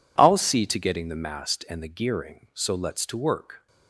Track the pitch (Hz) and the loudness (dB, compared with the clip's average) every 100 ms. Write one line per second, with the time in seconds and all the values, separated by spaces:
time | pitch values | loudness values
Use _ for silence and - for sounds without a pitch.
0 | _ - 147 196 - 123 101 90 92 87 | _ 6 8 8 2 0 0 -2 -2 -2
1 | 82 80 78 73 - - - 82 80 82 | -6 -6 -6 -8 -6 -8 -6 -10 -10 -4
2 | 120 101 71 71 _ - - 92 87 - | -2 -2 -6 -16 _ -8 -4 -2 -4 -6
3 | - 117 151 - - - _ _ | -6 -2 -2 -2 -6 -20 _ _